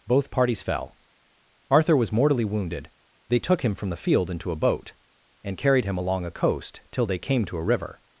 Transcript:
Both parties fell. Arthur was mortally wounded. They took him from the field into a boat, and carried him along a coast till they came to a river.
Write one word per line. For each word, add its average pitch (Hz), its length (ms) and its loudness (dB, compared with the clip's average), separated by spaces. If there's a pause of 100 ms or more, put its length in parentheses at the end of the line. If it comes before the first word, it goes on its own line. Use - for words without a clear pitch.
Both 131 240 2
parties 123 300 0
fell. 65 360 -6 (720)
Arthur 156 260 6
was 120 160 2
mortally 123 340 2
wounded. 90 440 -4 (400)
They 120 100 4
took 180 220 2
him 107 140 0
from 98 140 -4
the 85 60 -2
field 101 340 0
into 87 220 -4
a 80 60 -4
boat, 101 360 -2 (500)
and 98 140 -6
carried 135 280 2
him 98 120 -2
along 90 280 -2
a 85 60 -6
coast - 500 -2 (100)
till 123 140 0
they 95 120 -2
came 120 280 -2
to 87 120 -8
a 80 60 -4
river. 95 380 -2 (180)